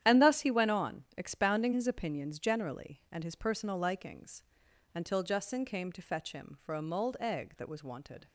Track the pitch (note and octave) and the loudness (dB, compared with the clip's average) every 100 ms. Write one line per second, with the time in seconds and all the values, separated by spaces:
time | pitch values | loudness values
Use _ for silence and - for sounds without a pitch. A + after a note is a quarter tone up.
0 | A3+ B3+ D4 D4 C#4 A#3 A3 G#3 C3+ B2 | 8 10 10 8 2 4 4 2 -2 -6
1 | - - - - G3 G#3 A#3+ B3 A#3+ A#3+ | -14 -12 -10 0 2 4 2 0 0 -2
2 | E3 D3 C#3+ D3+ A3 A3+ F3 - - C#3+ | -4 -4 -6 -2 0 0 -2 -6 -12 -18
3 | _ E3+ E3 - A3 G#3+ G#3 F#3 F3+ F#3+ | _ -8 -8 -4 -4 -2 -4 0 0 -2
4 | - - - - _ _ _ _ _ E3+ | -8 -16 -16 -20 _ _ _ _ _ -8
5 | F3 F#3+ F3+ G3+ - B3+ C4 F#3+ F3+ F3 | -2 -2 0 -2 -2 -6 -4 -4 -6 -10
6 | - D#3+ - C#3+ - C#3 - D#3 D#3 F3 | -6 -6 -6 -12 -14 -16 -8 -6 -4 -2
7 | A#3+ B3+ A3+ D#3 - - - D3+ C#3 A#2+ | -2 -2 -4 -4 -8 -12 -10 -10 -10 -12
8 | - B2 - | -14 -18 -18